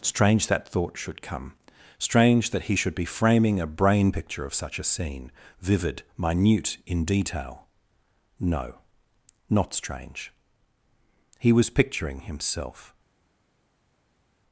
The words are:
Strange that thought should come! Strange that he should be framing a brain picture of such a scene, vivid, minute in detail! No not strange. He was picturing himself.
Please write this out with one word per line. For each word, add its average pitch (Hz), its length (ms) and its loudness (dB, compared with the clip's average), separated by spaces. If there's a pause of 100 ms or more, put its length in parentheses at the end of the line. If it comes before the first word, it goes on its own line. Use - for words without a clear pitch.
Strange 107 460 2
that - 200 -4
thought 87 300 -4
should - 240 -10
come! 67 320 -12 (460)
Strange 120 500 4
that 87 140 -4
he 104 120 0
should 90 220 -2
be 87 100 -4
framing 113 540 4
a 82 60 -2
brain 98 460 4
picture 82 360 -6
of 69 80 -8
such - 240 -8
a 92 60 -8
scene, 67 480 -6 (280)
vivid, 87 440 0 (140)
minute 92 680 2
in 85 180 -2
detail! 85 640 -4 (720)
No 73 420 -4 (680)
not 104 260 0
strange. - 580 -12 (1040)
He 120 140 4
was 117 180 4
picturing 71 500 -2
himself. - 760 -10 (1600)